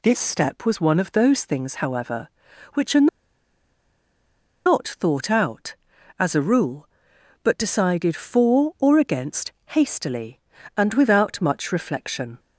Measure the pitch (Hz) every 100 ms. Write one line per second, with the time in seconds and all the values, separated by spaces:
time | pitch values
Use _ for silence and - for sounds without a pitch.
0 | 220 247 - - 143 - 226 214 156 160
1 | 190 214 247 277 - 139 131 - 143 127
2 | 120 117 - _ _ - - - - 294
3 | 294 _ _ _ _ _ _ _ _ _
4 | _ _ _ _ _ _ 370 349 - -
5 | 180 139 - 220 156 110 - - _ _
6 | _ - 180 156 143 247 147 139 _ _
7 | _ _ _ _ 226 - 214 - 185 175
8 | 175 160 - 240 240 254 302 - 277 311
9 | 285 131 135 - - _ _ 311 285 -
10 | 143 123 113 - _ _ - - 208 220
11 | 254 202 208 - 156 - - 175 - 143
12 | - - 120 117 _